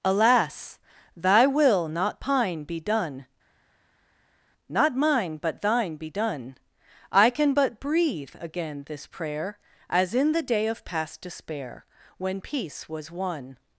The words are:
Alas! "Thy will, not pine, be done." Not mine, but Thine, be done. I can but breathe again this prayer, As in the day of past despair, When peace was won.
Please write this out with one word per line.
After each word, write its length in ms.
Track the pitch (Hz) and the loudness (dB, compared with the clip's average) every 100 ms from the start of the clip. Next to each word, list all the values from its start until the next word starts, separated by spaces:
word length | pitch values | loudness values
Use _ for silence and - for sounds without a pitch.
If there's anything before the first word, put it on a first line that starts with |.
Alas! 760 | 190 196 220 247 147 - - - _ - _ | 0 4 6 4 2 -6 -18 -20 _ -20 _
"Thy 300 | - 180 208 | -4 4 6
will, 420 | 277 269 285 190 160 | 6 6 4 4 0
not 320 | 160 196 - | 0 -2 -2
pine, 440 | 254 277 202 165 | 0 0 0 -2
be 160 | 147 165 | -6 -6
done." 480 | 160 220 165 135 135 _ _ _ _ _ _ _ _ _ _ _ _ _ _ | -2 -2 -2 -8 -14 _ _ _ _ _ _ _ _ _ _ _ _ _ _
Not 280 | 165 294 254 | 2 2 2
mine, 400 | 311 277 180 156 | 2 2 -2 -4
but 260 | 165 - | -4 -2
Thine, 320 | 208 240 190 | 0 0 -2
be 160 | 151 156 | -6 -8
done. 480 | 196 220 147 123 131 _ _ _ - - | -4 -4 -4 -8 -14 _ _ _ -20 0
I 180 | 196 233 | 4 4
can 240 | 254 294 | 4 2
but 240 | 277 269 220 | 4 2 0
breathe 560 | 285 311 330 175 139 - | -2 2 2 -2 -8 -10
again 420 | 170 175 160 143 143 | -8 -6 -6 -6 -8
this 180 | 147 - | -10 -12
prayer, 540 | - 160 151 185 214 _ _ _ | -8 -6 -4 -6 -8 _ _ _
As 240 | 180 185 | 0 2
in 200 | 233 302 | 2 2
the 100 | 320 | 2
day 240 | 254 214 220 | 0 0 0
of 180 | 226 | -4
past 360 | - 170 156 - | -4 -4 -4 -8
despair, 680 | 180 - - 147 127 - _ _ - _ | -14 -14 -8 -8 -8 -12 _ _ -20 _
When 220 | 185 190 | -4 -4
peace 480 | - 285 170 - - | -4 -6 -4 -10 -8
was 240 | 156 151 | -8 -8
won. 460 | 170 185 156 131 127 _ | -6 -4 -6 -10 -16 _